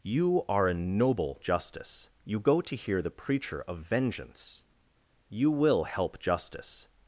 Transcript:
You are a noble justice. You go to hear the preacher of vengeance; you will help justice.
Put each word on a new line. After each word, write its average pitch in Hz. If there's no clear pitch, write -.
You 170
are 98
a 90
noble 90
justice. -
You 107
go 143
to -
hear 95
the 82
preacher 135
of 85
vengeance; 104
you 131
will 143
help -
justice. -